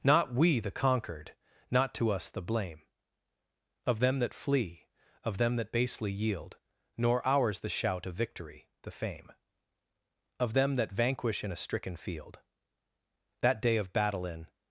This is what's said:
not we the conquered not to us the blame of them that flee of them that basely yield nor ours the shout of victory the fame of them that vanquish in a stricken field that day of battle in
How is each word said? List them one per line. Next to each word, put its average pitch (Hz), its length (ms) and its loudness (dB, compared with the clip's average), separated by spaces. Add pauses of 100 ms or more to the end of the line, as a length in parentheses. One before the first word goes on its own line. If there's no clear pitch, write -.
not 147 300 4
we 143 260 4
the 101 120 -2
conquered 113 640 -2 (340)
not 127 260 2
to 113 140 2
us 98 200 0
the 101 120 -6
blame 87 400 -4 (1040)
of 113 140 0
them 131 200 2
that 120 140 2
flee 117 540 -2 (360)
of 101 140 -2
them 120 200 2
that 113 140 -4
basely 117 400 0
yield 98 460 -2 (400)
nor 120 300 2
ours 131 320 2
the 107 100 -6
shout 92 380 -2
of 87 80 -6
victory 80 520 -6 (140)
the - 100 -10
fame 92 400 -8 (1080)
of 113 140 0
them 135 200 2
that 120 180 0
vanquish 117 520 0
in 98 80 -4
a 87 100 -4
stricken 95 340 -4
field 80 440 -8 (1000)
that 123 200 2
day 117 160 4
of 98 160 -2
battle 104 320 0
in 82 220 -6 (220)